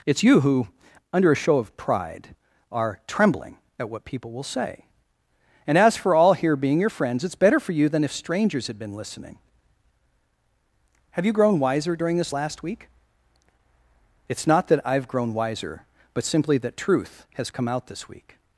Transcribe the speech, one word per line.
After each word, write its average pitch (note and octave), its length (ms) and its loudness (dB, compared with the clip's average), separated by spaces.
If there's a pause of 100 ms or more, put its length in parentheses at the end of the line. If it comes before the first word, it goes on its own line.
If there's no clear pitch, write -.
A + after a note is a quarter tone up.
It's - 180 0
you A#3 180 8
who, C3 260 0 (460)
under F3+ 180 4
a C3+ 60 4
show D3+ 200 2
of A2+ 200 -6
pride, F2+ 520 -4 (420)
are A2+ 360 -4
trembling E3 500 0 (220)
at A#2 100 -6
what A2 160 -12
people A#2+ 260 -12
will B2 120 -12
say. - 420 -8 (840)
And D3+ 100 4
as G#3+ 180 6
for F3+ 200 0
all F3 180 8
here D#3+ 220 2
being C#3 240 0
your G#3 100 0
friends, B2+ 340 -4
it's F3+ 120 -6
better B3 240 4
for - 120 -6
you D3+ 160 2
than D3+ 160 0
if C#3 80 -2
strangers E3+ 560 -2
had A2 120 -12
been G#2 160 -12
listening." - 420 -16 (1700)
"Have F3 140 -4
you A3+ 80 0
grown G#3 260 4
wiser D3 360 -2
during E3+ 220 -2
this E3 160 -2
last D3 320 -6
week?" F#3 260 -12 (1400)
"It's - 180 -6
not D#3+ 220 2
that D3 180 2
I've C3 220 -4
grown A#2+ 240 -4
wiser, G#2+ 520 -8 (280)
but A#2+ 100 -4
simply D3+ 360 2
that A#2+ 180 -6
truth - 580 -2
has - 160 -8
come A#2+ 160 -4
out B2 200 -6
this - 200 -16
week." - 320 -20 (200)